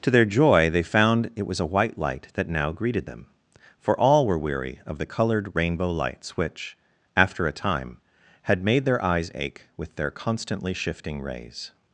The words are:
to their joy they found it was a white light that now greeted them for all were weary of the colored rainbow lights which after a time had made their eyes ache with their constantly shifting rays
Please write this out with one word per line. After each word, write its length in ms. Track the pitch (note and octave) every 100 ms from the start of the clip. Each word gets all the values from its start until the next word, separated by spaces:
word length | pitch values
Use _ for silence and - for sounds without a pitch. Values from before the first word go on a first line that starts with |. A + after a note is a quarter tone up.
to 100 | -
their 140 | A#2+
joy 440 | A2 G#2+ D3+ F2+ D#2+
they 140 | E2+
found 460 | E2+ G#2+ A2 A2+ A#2
it 100 | -
was 140 | G2 F#2+
a 60 |
white 320 | E2 G2 A2+ -
light 300 | D2 C2 -
that 160 | - E2+
now 220 | D#2+ D2
greeted 340 | E2+ A#2 A2
them 240 | C2 A#1 - _ _ _ - _
for 200 | - -
all 260 | B2 D3 A#2+
were 120 | E2+
weary 420 | D2+ C#2 C2 C#2 -
of 120 | D2+
the 80 | D#2+
colored 460 | - A2+ A2 G2
rainbow 360 | E2+ E2+ E2+ F2+
lights 480 | E2 C2 - - -
which 400 | D#2+ - - - _ _ _ -
after 300 | F#2+ - E2
a 60 |
time 460 | - G2+ D2+ B1+ A#1+ _ _ _ _
had 200 | - F#2+
made 220 | G2 C3+ C3+
their 180 | B2
eyes 260 | F#2+ E2+ E2 C2
ache 320 | C#2+ - _ -
with 200 | E2 -
their 140 | D2
constantly 640 | - - A2+ - G#2 F2+
shifting 480 | F#2 - D#2+ - D2
rays 500 | C#2 B1 A#1 - - _ _